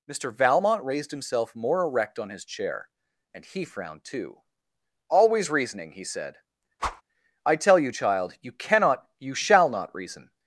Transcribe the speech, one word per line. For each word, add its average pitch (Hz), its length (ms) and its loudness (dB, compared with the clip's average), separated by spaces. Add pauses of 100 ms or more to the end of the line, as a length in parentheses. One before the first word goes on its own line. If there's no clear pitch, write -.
Mister 139 240 -8
Valmont 156 520 2
raised 143 280 -6
himself 127 440 -4
more 135 280 -2
erect 123 340 -2
on 107 140 -8
his 95 120 -14
chair; - 460 -8 (460)
and 85 100 -20
he 190 200 -8
frowned 80 380 -12
too. 87 380 -10 (720)
'Always 202 400 4
reasoning,' 101 400 -4
he 92 120 -16
said: - 360 -10 (1080)
'I 151 100 4
tell 185 240 6
you, 135 100 -2
child, 98 540 -2
you 123 80 -14
cannot, 180 580 2 (100)
you 135 160 -12
shall 180 340 6
not 101 260 -6
reason. 90 360 -14 (160)